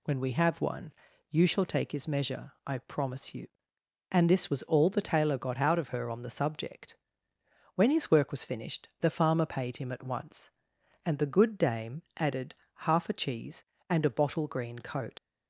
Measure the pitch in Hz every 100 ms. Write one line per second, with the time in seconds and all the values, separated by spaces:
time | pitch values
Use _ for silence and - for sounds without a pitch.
0 | - 135 131 123 170 156 143 - 151 _
1 | _ _ _ 151 175 - 185 143 - 147
2 | 156 143 135 120 131 _ - 131 - -
3 | 135 127 - - - _ _ _ _ _
4 | _ 185 170 180 - 139 - 156 170 202
5 | - 160 151 135 131 120 143 170 143 123
6 | 120 117 120 - 143 151 - - - -
7 | _ _ _ _ _ _ _ - 226 311
8 | - 156 139 139 - 113 117 - - _
9 | 165 - 160 160 156 - 127 - 127 127
10 | 127 127 156 - - _ _ _ _ _
11 | - 143 147 170 226 208 135 113 113 147
12 | _ - 151 131 139 - _ _ - 165
13 | - - - 117 123 - _ _ _ 165
14 | 147 - 147 - 151 135 120 120 - 143
15 | 113 - _ _